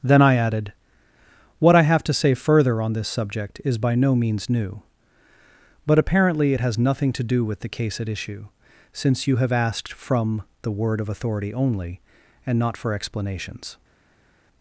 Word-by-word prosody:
Then 140 +2 +7
I 135 -2 +8
added: 110 -3 -1 0.9
"What 170 +2 +8
I 170 - +9
have 160 0 +3
to 150 - -1
say 145 0 +3
further 130 -3 +3
on 110 0 -2
this 110 -2 -4
subject 105 -3 -6
is 130 -4 0
by 120 +2 -1
no 130 +1 +3
means 110 -4 -1
new, 105 -4 -3 1.0
but 155 0 +5
apparently 155 -4 +3
it 130 - -1
has 125 -3 -1
nothing 135 +2 +1
to 130 - -4
do 120 0 0
with 105 -2 -6
the 115 - -8
case 115 -2 -5
at 115 -1 -6
issue, 105 0 -8 0.5
since 135 -2 -1
you 135 -2 +2
have 125 0 0
asked 115 -3 -2
from 110 -4 -2 0.2
the 115 - -4
word 110 +1 -2
of 110 - -6
authority 105 -1 -5
only, 100 -9 -3 0.4
and 120 -2 -1
not 115 -1 -1
for 115 - -4
explanations. 100 -3 -8
115 Hz, 175 wpm, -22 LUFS, 110-135 Hz, 1.0 s, I